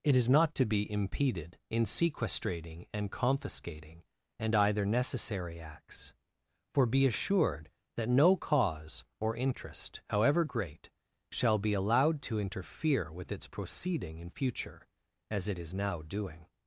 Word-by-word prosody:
It 145 -3 +4
is 125 -2 +4
not 155 +4 +5
to 130 - +4
be 105 -1 -1
impeded 100 - -2
in 115 +1 +1
sequestrating 90 - +1
and 105 -1 -4
confiscating 85 - -2 0.4
and 110 0 0
either 105 0 +3
necessary 100 -6 +1
acts, 80 -2 -8 0.6
for 135 -3 +4
be 135 +3 +3
assured 115 - +1 0.3
that 115 0 -2
no 150 +10 +7
cause 90 - -1 0.2
or 110 +1 -1
interest, 130 +2 -4
however 140 +11 +4
great, 105 - -5 0.4
shall 110 -3 +3
be 105 +1 0
allowed 130 +10 +2
to 110 -4 -1
interfere 95 - -2
with 90 +2 -10
its - - -4
proceeding 120 - 0
in 85 +1 -10
future 125 +7 -4 0.4
as 105 -2 -1
it 100 -3 -2
is 85 0 -7
now 100 -4 -2
doing." 80 -1 -7
105 Hz, 140 wpm, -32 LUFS, 85-130 Hz, 0.6 s, no